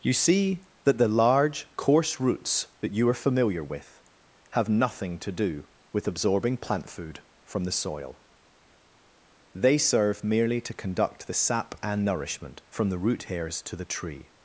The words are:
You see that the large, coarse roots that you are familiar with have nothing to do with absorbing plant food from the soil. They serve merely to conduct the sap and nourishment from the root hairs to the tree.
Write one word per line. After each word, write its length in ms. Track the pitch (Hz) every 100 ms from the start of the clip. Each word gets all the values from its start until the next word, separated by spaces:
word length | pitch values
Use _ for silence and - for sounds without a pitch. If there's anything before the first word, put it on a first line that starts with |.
You 120 | 143
see 520 | 127 - 190 196 180 - _
that 140 | - 120
the 100 | 113
large, 600 | 113 117 135 151 147 -
coarse 460 | - - 151 156 -
roots 460 | 127 98 - - - _
that 100 | 98
you 180 | 104 120
are 40 |
familiar 500 | 123 143 127 117 87
with 400 | 73 71 - - _ _ _ _ _
have 180 | 123 107
nothing 480 | 107 123 - 95 85
to 120 | -
do 340 | 90 101 76 - _ _
with 140 | 104 104
absorbing 520 | 87 104 98 117 127
plant 300 | - 98 -
food 340 | - 82 76 _ _
from 200 | - 101
the 80 | 90
soil. 480 | - 95 76 67 65 _ _ _ _ _ _ _ _ _ _ _ _ _ 95
They 200 | 123 147
serve 460 | - 117 104 101
merely 380 | 107 110 117 120
to 120 | -
conduct 520 | - 98 92 104 - -
the 80 |
sap 440 | 92 - 117 - -
and 220 | 107 104
nourishment 580 | 101 87 71 - 69 67 _
from 220 | - 104
the 80 | 90
root 260 | 98 123
hairs 380 | - 90 82 -
to 140 | - 87
the 100 | 92
tree. 460 | - 87 69 - _